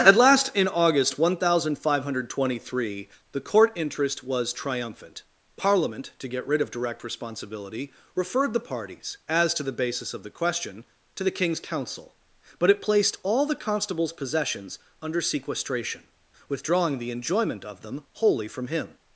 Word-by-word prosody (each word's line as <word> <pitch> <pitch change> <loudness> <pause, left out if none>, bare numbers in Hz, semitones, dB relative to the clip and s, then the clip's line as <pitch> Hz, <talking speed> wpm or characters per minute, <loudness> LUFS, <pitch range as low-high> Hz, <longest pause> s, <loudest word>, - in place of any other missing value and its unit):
At 195 +1 +12
last, 270 +3 +8
in 190 -1 +5
August, 150 -7 +3
one 175 +3 +4
thousand 170 -4 +2
five 145 -3 +1
hundred 130 -3 -3
twenty 130 -2 -2
three, 105 -6 -4 0.3
the 140 - -3
court 220 +9 +6
interest 145 -5 -2
was 125 -2 -1
triumphant; 120 -3 -6 0.4
Parliament, 195 -8 +1
to 130 - -8
get 125 0 -5
rid 150 +2 +3
of 145 - -1
direct 120 -1 -5
responsibility, 110 +1 -8 0.2
referred 225 +8 +1
the 235 0 -1
parties, 405 +9 -7
as 170 +1 +4
to 155 - -2
the 135 - -3
basis 125 -1 -3
of - - -10
the 105 - -12
question, 170 - -2 0.3
to 190 - -5
the 190 - 0
king's 170 -3 +1
council; - - -7 0.4
but - - +6
it 405 0 +1
placed 205 -1 +3
all 230 +9 +2
the 300 0 0
constable's 205 - -1
possessions 145 - -3 0.2
under 160 +2 -1
sequestration, 130 -5 -2 0.4
withdrawing 160 +1 +1
the 120 0 -5
enjoyment 170 - -1
of 105 -3 -12
them 135 +7 -9
wholly 210 - +2
from 125 +1 -7
him. 160 -1 -4
150 Hz, 165 wpm, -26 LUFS, 125-185 Hz, 0.4 s, At